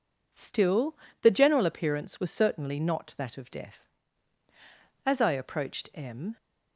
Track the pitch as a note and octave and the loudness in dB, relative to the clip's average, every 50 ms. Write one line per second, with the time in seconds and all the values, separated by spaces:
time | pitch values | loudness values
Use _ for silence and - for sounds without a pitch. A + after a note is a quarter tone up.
0 | _ _ _ _ _ _ _ - - - - - G3 F3+ F#3+ A3 C4+ D#4+ - _ | _ _ _ _ _ _ _ -14 -14 -4 2 2 2 4 4 0 0 -2 -6 _
1 | - - _ _ - A3+ F#3+ - C4+ D4 D#4 C4+ G3+ E3 - - E3+ D3+ D3 D3 | -20 -20 _ _ 4 4 6 8 6 6 6 4 2 0 -2 -2 -2 -2 -2 -2
2 | - - - - F#3 F3 - - A3 G#3 - - C#3+ C#3 C#3+ D3 D#3 E3+ E3 - | -6 -10 -8 -6 -6 -6 0 2 2 2 2 -4 -6 -6 -4 -2 -2 -2 -2 -4
3 | - - - - C3+ A#2 - C#3 B2+ - - - - F#2+ - - _ _ _ _ | -6 -12 -8 -8 -8 -6 -6 -12 -14 -12 -12 -12 -12 -12 -18 -20 _ _ _ _
4 | _ _ _ _ _ _ _ _ _ _ _ - - - - - - _ _ _ | _ _ _ _ _ _ _ _ _ _ _ -20 -20 -20 -20 -20 -20 _ _ _
5 | _ C4+ C#4 - B3 F3+ C#3+ C3 B2+ - - D#3+ C#3 - - - - - - E3+ | _ -2 2 2 2 2 2 -2 -4 -6 -4 -4 -4 -4 -6 -10 -12 -12 -12 -10
6 | C#3+ B2+ A2+ A#2 D#3 G#3 A3+ _ _ _ _ _ _ _ _ | -10 -10 -8 -8 -8 -8 -8 _ _ _ _ _ _ _ _